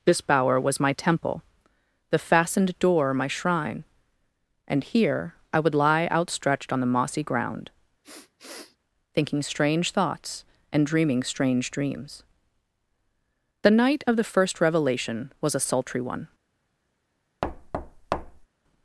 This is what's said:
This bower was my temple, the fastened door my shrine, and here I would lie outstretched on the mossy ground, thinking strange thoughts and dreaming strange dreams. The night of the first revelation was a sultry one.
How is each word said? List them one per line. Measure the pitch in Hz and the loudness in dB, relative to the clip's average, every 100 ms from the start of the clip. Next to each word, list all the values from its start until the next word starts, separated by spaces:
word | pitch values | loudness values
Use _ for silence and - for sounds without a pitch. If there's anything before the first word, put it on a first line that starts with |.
This | - 170 | 4 2
bower | - 143 131 131 | 2 2 4 2
was | 139 - | 0 0
my | 139 | 0
temple, | 135 - 170 - - _ _ _ _ _ _ _ | 2 0 0 -2 -6 _ _ _ _ _ _ _
the | 156 | -2
fastened | - 170 170 - 190 - | 4 4 4 0 0 2
door | 180 170 135 | 2 4 2
my | 135 135 | 0 -2
shrine, | - 180 175 147 131 - _ _ _ _ _ _ _ - | -2 0 0 -2 -8 -14 _ _ _ _ _ _ _ -4
and | 143 | -4
here | - 233 185 135 170 - _ | 0 0 2 0 -6 -14 _
I | 160 | 0
would | 156 | 2
lie | 147 147 156 170 | 4 4 4 2
outstretched | 165 175 - - 139 - | 0 0 -2 0 0 -2
on | 131 | -2
the | 123 | 2
mossy | 123 127 - | 0 0 -4
ground, | 147 127 107 113 - _ _ _ - - - _ - - - _ _ _ _ | -2 -2 -2 -6 -14 _ _ _ -20 -20 -20 _ -20 -18 -20 _ _ _ _
thinking | - 147 147 | -4 -2 -4
strange | 143 - 147 160 175 | -4 -2 0 0 0
thoughts | - 170 - - - _ _ _ | 0 -2 -4 -12 -14 _ _ _
and | 147 147 | 0 2
dreaming | 160 160 123 | 2 2 0
strange | 127 - 135 127 - | -4 -2 0 0 -2
dreams. | - 143 - 147 - _ _ _ _ _ _ _ _ _ _ _ _ _ _ | -4 -4 -6 -14 -18 _ _ _ _ _ _ _ _ _ _ _ _ _ _
The | 208 | 4
night | 220 254 294 - | 4 4 2 0
of | |
the | 226 | 0
first | 214 - 185 - | 0 0 0 2
revelation | 160 165 139 120 - 113 135 _ | 2 2 0 -2 -4 -8 -10 _
was | 151 139 | -4 -2
a | |
sultry | - 131 127 127 | -2 -2 -2 -6
one. | 123 - 160 _ _ _ _ _ _ _ _ _ _ _ - - - - - - - - - - - _ _ _ | -6 -8 -10 _ _ _ _ _ _ _ _ _ _ _ -6 -6 -10 -10 -10 -20 -8 -8 -8 -20 -20 _ _ _